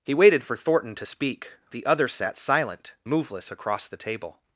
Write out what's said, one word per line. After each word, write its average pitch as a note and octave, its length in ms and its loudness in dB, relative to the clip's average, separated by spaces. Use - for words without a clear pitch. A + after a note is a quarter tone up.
He C#3 100 -2
waited E3+ 300 8
for A#2 140 -4
Thornton B2 380 0
to G#2 100 -10
speak, - 500 -8
the A#2+ 160 -12
other D3 220 2
sat - 280 -6
silent C3+ 580 -2
moveless A#2+ 440 -4
across G#2 360 -6
the - 100 -14
table. G#2 420 -10